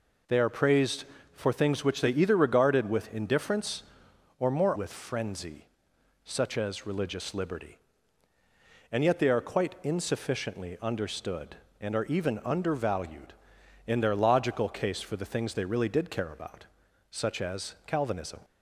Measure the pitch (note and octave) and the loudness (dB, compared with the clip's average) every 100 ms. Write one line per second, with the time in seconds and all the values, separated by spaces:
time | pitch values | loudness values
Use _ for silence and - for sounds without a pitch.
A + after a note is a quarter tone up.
0 | _ _ _ B2 A#2 - C#3 C#3+ C3 - | _ _ _ 2 2 2 4 6 4 -2
1 | - - - - C3+ - D3 C#3 C#3 - | -10 -20 -20 -2 0 2 2 4 0 2
2 | B2 B2+ F#3+ G3+ C#3 B2 C3+ C3+ G#2+ A2 | 2 4 4 4 6 6 6 4 2 -2
3 | - A2 G#2 C#3+ - G#3 - - - - | -2 -6 0 0 2 -2 -2 -10 -12 -20
4 | - _ _ _ B2+ C#3+ G3 G#2 G2 - | -20 _ _ _ -2 2 2 0 -6 -10
5 | - A#2+ A2 F#2 F2 D2 _ _ _ _ | -6 -4 -4 -6 -10 -14 _ _ _ _
6 | _ _ - - B2 - G#2 G2 G#2 G2 | _ _ -8 -2 -2 0 -4 -6 -6 -4
7 | F#2+ F#2 - G2+ F#2 E2+ D2+ - _ _ | -4 -6 -6 -6 -6 -8 -12 -20 _ _
8 | _ _ _ _ _ _ _ - _ A#2 | _ _ _ _ _ _ _ -20 _ 2
9 | D#3 E3+ C#3+ A#2+ - F#3 F3+ - C#3+ F3 | 2 4 4 4 2 0 0 -4 -4 -2
10 | - - - B2+ - F#2+ F2+ F2 A2+ A2+ | -2 -4 -2 -4 -4 -8 -12 -6 -4 -2
11 | G2+ - G#2+ E2+ C#2+ - _ _ G#2 A2 | -4 -4 -6 -6 -8 -18 _ _ -4 -2
12 | A2 E3 D#3 G#2+ - E3 F3 C#3+ A2 G2 | 0 0 0 -2 -2 -2 0 0 0 0
13 | E2+ D2+ - - _ - - - - A#2 | -4 -12 -18 -20 _ -20 -20 -16 -2 2
14 | A2 G2+ A2 B2+ B2+ - G#2 - G#2 F2+ | 2 4 6 6 2 -2 -4 -2 -4 -4
15 | - G2 G2 A#2 A2+ - F#2 A#2 A2+ C3+ | -8 -8 -4 -4 -2 -4 -2 0 0 0
16 | F3+ - E2+ D2 - - - _ _ _ | -2 -6 -6 -8 -14 -16 -20 _ _ _
17 | _ - A2 - F2+ F#2+ - - - D3+ | _ -4 -4 -2 -6 -6 -10 -14 -4 -2
18 | C3+ F2+ E2 D#2 - _ | 0 -4 -6 -14 -20 _